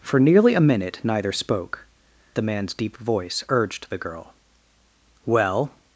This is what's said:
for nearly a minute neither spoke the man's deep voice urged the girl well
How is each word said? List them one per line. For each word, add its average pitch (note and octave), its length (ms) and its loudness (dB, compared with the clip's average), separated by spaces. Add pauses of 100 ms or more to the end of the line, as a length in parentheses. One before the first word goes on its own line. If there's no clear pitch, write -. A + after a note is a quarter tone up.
for - 180 0
nearly F#3+ 360 6
a F#3 40 2
minute A2+ 440 2
neither G#2+ 280 -2
spoke - 560 -6 (460)
the A#2+ 80 -2
man's G#2 320 -4
deep A2 240 -6
voice G#2+ 520 -4
urged A#2 400 -2
the F#2+ 80 -8
girl E2 360 -12 (920)
well A2+ 460 0 (240)